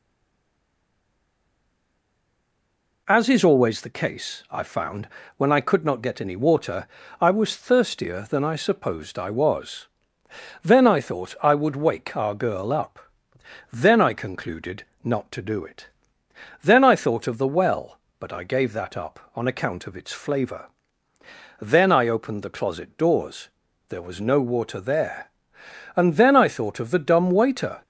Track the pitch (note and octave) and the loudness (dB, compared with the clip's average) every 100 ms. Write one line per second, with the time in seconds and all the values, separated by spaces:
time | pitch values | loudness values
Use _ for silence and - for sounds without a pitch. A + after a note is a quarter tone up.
0 | _ _ _ _ _ _ _ _ _ _ | _ _ _ _ _ _ _ _ _ _
1 | _ _ _ _ _ _ _ _ _ _ | _ _ _ _ _ _ _ _ _ _
2 | _ _ _ _ _ _ _ _ _ _ | _ _ _ _ _ _ _ _ _ _
3 | - A3 A#3 B3+ F3+ C3+ A#2+ G#2+ A#2 - | 0 2 4 4 6 6 4 0 -12 -6
4 | - - - - _ - - - D2+ G2+ | -6 -6 -14 -16 _ -12 -8 -6 -6 -10
5 | G#2+ - - _ C#3 D3 - F#3+ D#3 B2 | -14 -18 -20 _ 0 0 2 0 0 -2
6 | A#2+ - G2+ F#2 C#3+ - - F#2 - - | -6 -6 -8 -2 2 2 0 -8 -10 -20
7 | - - F3 G#3 G#3+ - - B3+ A3+ - | -20 0 2 2 -2 -4 0 2 2 -4
8 | E2+ F2+ G#2+ C#3+ D3 D#3+ - G3 B2+ E2 | -8 -8 -6 -4 -4 -4 -4 -4 -4 -8
9 | D2+ - F#2 A2+ D3+ D#2+ C2 - - _ | -10 -10 -6 0 0 0 -8 -18 -20 _
10 | _ _ _ - - - D#3+ B3 B3 E3 | _ _ _ -20 -20 -10 4 6 6 4
11 | - F2+ F#2 - D3 D3 D3+ C#3 D#3 - | -2 -8 -8 0 2 2 0 0 -2 -2
12 | - - G#2 G#2 A#2+ F#2+ G2+ D3 - - | -8 -4 -4 -2 -4 -4 -4 -4 -4 -14
13 | _ _ _ _ - - _ A#2 F3 A#3 | _ _ _ _ -20 -20 _ 2 4 6
14 | D3 G#2 G#2+ F#2 - E2 F2 G2 - _ | 4 0 -10 -10 -10 -10 -10 -12 -16 _
15 | A#2 A2+ - - F#2+ G#2+ D#2+ - - _ | -4 -4 -4 -12 -6 -6 -8 -18 -20 _
16 | _ _ _ - - - D3+ B3 C4 G3+ | _ _ _ -20 -20 -4 4 6 6 4
17 | C#3 A#2 - A2+ C3+ D#3 F#3 - - _ | 0 -2 -4 -4 -2 0 0 -2 -6 _
18 | _ _ - E2+ F2+ C3 B2+ G#2+ F#2 - | _ _ -12 -12 -4 -2 -2 -4 -8 -10
19 | D#2 - - - B2 B2+ C3 F2+ - F2+ | -12 -14 -16 -6 -6 -4 -6 -6 -12 -16
20 | - - - C#3+ B2+ - - _ _ _ | -14 -12 -6 -4 -4 -8 -18 _ _ _
21 | _ _ - - - _ G#2 D#3 F#3+ D3+ | _ _ -20 -20 -20 _ 2 4 6 4
22 | A#2 A2+ - G#2 G2 - G#2 E2 - - | 2 -2 -4 -8 -10 -6 -6 -6 -12 -2
23 | E3 C#3 C#2 - - _ _ _ _ F#2 | 0 0 -2 -14 -20 _ _ _ _ -12
24 | F2 F2+ G#2+ C#3+ A#2+ A#2+ A2+ G#2 G2+ D#3 | -10 -6 0 0 0 -4 -6 -10 -4 -4
25 | G#2 - - _ _ _ - - - - | -4 -8 -18 _ _ _ -20 -20 -6 0
26 | F3 D3+ B3 C#4 F3 - G#2+ - A#2 F3 | 2 4 6 6 4 0 -6 -6 -4 -2
27 | C#3+ E3+ F3+ F#3 C4 C4 G2 - | 2 2 4 2 2 0 -8 -8